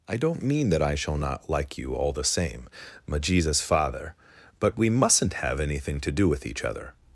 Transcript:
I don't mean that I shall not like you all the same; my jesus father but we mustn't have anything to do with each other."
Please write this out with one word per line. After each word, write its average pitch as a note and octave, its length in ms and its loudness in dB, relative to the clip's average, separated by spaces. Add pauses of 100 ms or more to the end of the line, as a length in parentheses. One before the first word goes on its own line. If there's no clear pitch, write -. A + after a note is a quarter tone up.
I A2 100 -2
don't D#3+ 260 0
mean C#3 260 2
that D#2 120 4
I D2 140 2
shall D2+ 220 -2
not C#2+ 320 -4
like D2 280 -2
you B1+ 160 -6
all C#2 200 0
the D2 100 -4
same; C2 440 -2 (380)
my D2 140 -2
jesus D#2 420 2
father D2+ 540 0 (440)
but - 180 0
we A2+ 120 2
mustn't C3 440 4
have C2+ 260 -2
anything D2 420 -2
to - 100 -2
do F2+ 180 4
with C#2+ 160 0
each A1+ 180 -6
other." G#1+ 300 -8 (220)